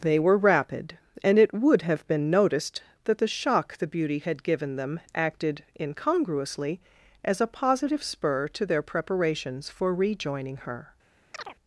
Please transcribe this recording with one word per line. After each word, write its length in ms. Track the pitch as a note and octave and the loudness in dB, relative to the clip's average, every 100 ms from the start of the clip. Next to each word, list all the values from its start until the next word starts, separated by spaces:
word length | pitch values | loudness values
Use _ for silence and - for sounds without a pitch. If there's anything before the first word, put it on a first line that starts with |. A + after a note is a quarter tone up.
They 160 | E3 D#3 | 4 4
were 200 | E3 G3+ | 4 6
rapid, 600 | G3+ D#3+ C3 B2+ D#3 - _ - | 6 4 2 -8 -10 -18 _ -2
and 160 | G3 G#3+ | 4 6
it 160 | A3 | 6
would 300 | G3+ C#4 A3+ | 4 4 4
have 240 | E3+ D3+ - | 2 -4 0
been 240 | D#3 D3 | 0 2
noticed 500 | F3+ F#3+ C#3 - - _ _ | 4 4 2 -4 -12 _ _
that 160 | - G#3+ | -4 0
the 100 | A3 | -2
shock 500 | - D4 A3 - - | -2 0 0 0 -8
the 100 | D#3+ | -6
beauty 320 | E3+ D#3 D3 | -2 -2 -2
had 260 | E3+ D3+ | -4 -4
given 320 | - D#3 D3 C3+ | -2 -2 -2 -6
them 240 | C3+ E3 - | -6 -8 -8
acted, 520 | E3 D#3+ - D#3+ D3 _ - | -4 -4 -2 -4 -4 _ -10
incongruously, 1000 | D3+ D3 D4+ F4 C#4+ C#3+ C#3 - D3 F3+ _ _ _ _ | -8 -4 0 0 0 -2 -4 -6 -6 -6 _ _ _ _
as 160 | - F#3+ | -4 -2
a 100 | A3+ | -2
positive 520 | - C4 C4 C#4+ D4+ | -2 0 0 0 -2
spur 440 | - - D#3 C3+ D3 | -4 -4 -2 0 -4
to 180 | - | -4
their 180 | F#3+ D#3 | 0 0
preparations 920 | - E3+ - F#3 E3 D#3 C3+ C3 - | 0 -6 -2 0 0 0 -6 -8 -12
for 240 | - F#3 | -4 -2
rejoining 600 | F3+ G3 G3+ D3+ C#3 C3 C3+ | 0 0 -2 -6 -6 -8 -10
her. 360 | - A#2+ C3+ _ _ _ _ - - - | -10 -10 -12 _ _ _ _ -16 -14 -16